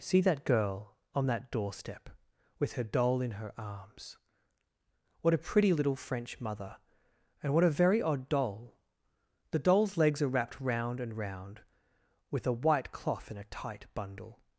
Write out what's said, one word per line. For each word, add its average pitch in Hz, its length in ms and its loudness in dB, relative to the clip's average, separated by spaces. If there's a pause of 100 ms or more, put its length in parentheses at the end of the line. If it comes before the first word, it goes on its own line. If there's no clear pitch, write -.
See - 200 4
that 175 240 2
girl 104 520 0 (160)
on 135 140 2
that 120 260 -2
doorstep 101 560 -6 (500)
with - 180 -2
her 123 80 -2
doll 123 360 2
in 123 120 -2
her 104 280 -10
arms. 101 560 -12 (1040)
What 165 140 4
a - 140 -2
pretty 208 260 4
little 139 220 2
French - 440 -6
mother, 104 380 -6 (640)
and 139 100 0
what 170 100 6
a 170 60 6
very 180 320 4
odd 135 280 -2
doll! 120 500 -2 (720)
The 156 80 0
doll's 190 380 4
legs 151 240 4
are 139 60 2
wrapped 127 300 -2
round 123 440 -2
and 113 160 -6
round 98 420 -8 (720)
with 135 140 -2
a 127 60 2
white 131 400 0
cloth - 380 -6
in 107 60 -8
a 101 80 -10
tight - 500 -10
bundle. 98 480 -8 (160)